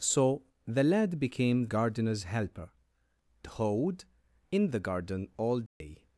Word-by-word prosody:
So 135 0 +4 0.2
the 130 +5 +2
lad 180 +2 +4
became 125 -2 +2
gardener's 110 -2 0
helper 105 0 -5 0.8
hoed 115 - -1 0.5
in 200 +1 +3
the 110 - -1
garden 95 0 -4
all 120 +2 +1
day. 80 -9 -14
115 Hz, 115 wpm, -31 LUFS, 105-135 Hz, 0.8 s, So